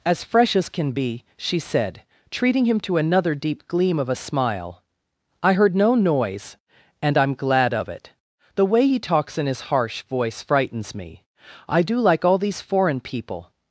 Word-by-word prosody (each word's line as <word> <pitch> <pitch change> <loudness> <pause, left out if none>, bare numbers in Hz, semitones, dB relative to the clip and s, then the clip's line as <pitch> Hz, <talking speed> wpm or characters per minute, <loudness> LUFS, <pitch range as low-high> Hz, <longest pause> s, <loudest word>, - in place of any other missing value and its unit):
"As 175 0 0
fresh 230 -1 +3
as 190 -3 +2
can 150 -7 -4
be," 125 -3 -4
she 175 - -2
said, - - -3 0.3
treating 255 0 +2
him 230 -2 +2
to 180 -3 -2
another 165 +1 +2
deep 150 +1 -6
gleam 175 -2 +1
of 135 -2 -3
a 130 - 0
smile. 100 - -4 0.6
"I 190 +2 +5
heard 200 -1 +4
no 205 +5 +4
noise, 135 - 0 0.4
and 150 0 +1
I'm 135 -1 +3
glad 130 -1 +2
of - - -3
it. - - -13 0.4
The 195 - +4
way 230 +6 +4
he 270 -1 +2
talks 150 - -1
in 155 - -1
his 135 -2 -3
harsh 125 -6 -2
voice 125 -3 -4
frightens 120 -8 -1
me. 90 -5 -14 0.5
I 170 - +3
do 230 +7 -1
like 175 -7 +3
all 185 +2 +5
these 200 -1 -3
foreign 190 -8 0
people." 110 -9 -10
155 Hz, 185 wpm, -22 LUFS, 130-190 Hz, 0.6 s, I